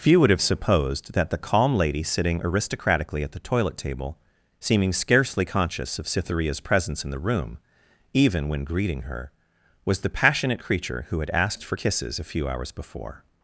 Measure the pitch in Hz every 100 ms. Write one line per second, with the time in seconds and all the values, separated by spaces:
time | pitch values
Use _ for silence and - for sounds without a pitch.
0 | 147 175 131 92 - 92 - 90 67 69
1 | - 98 80 85 - 104 131 120 80 71
2 | 78 - 85 85 87 92 - - - 80
3 | 73 76 73 - - 123 95 - 73 65
4 | 67 - _ _ _ _ - 107 92 90
5 | - 123 135 - 92 98 87 - 65 -
6 | - - - 82 78 69 - 101 82 73
7 | 71 69 87 113 58 60 _ _ _ _
8 | _ 131 139 90 73 73 69 87 101 67
9 | 62 60 64 _ _ _ _ _ - 95
10 | - - 131 147 131 120 - 95 - 62
11 | - 80 76 82 98 - - - 110 -
12 | 58 - 78 85 69 64 64 - - -
13 | 53 - _ _